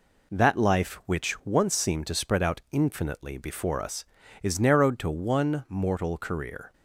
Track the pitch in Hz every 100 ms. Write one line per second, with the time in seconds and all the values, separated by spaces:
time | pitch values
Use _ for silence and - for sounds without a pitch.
0 | _ _ _ 98 131 - 104 92 90 -
1 | - 87 - - - 120 202 - - 78
2 | 78 - - 98 85 82 _ 139 151 -
3 | 78 - 69 67 73 - 90 69 50 -
4 | - _ - - 101 87 123 147 139 123
5 | 87 78 101 135 147 147 - 95 95 90
6 | 85 82 - 85 64 - - _